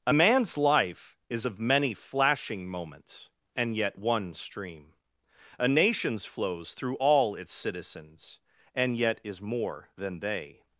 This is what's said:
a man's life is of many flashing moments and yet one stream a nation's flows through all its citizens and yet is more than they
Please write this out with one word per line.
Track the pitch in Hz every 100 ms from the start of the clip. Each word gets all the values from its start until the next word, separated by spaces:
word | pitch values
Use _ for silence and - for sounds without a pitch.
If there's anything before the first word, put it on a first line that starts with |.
| -
a |
man's | 147 180 262 214 147
life | 147 147 95 82 - _ _
is | 117
of | 117 98
many | 113 139 139 101
flashing | - 135 135 143 - 101 92
moments | 90 82 73 - - - _ _ -
and | 117 110
yet | 101 98
one | 110 113 92
stream | 78 - - 92 80 73 _ _ _ _ _ - -
a | 123
nation's | 143 202 233 156 110 -
flows | - 98 87 82
through | - 131 131
all | 139 147 113
its | 90 90
citizens | - 113 90 - - 78 80 - - _ _ _ 131
and | 127 117
yet | 113 110
is | 104 92
more | 104 120 101 73 - -
than | 98 90
they | 101 101 73 62 _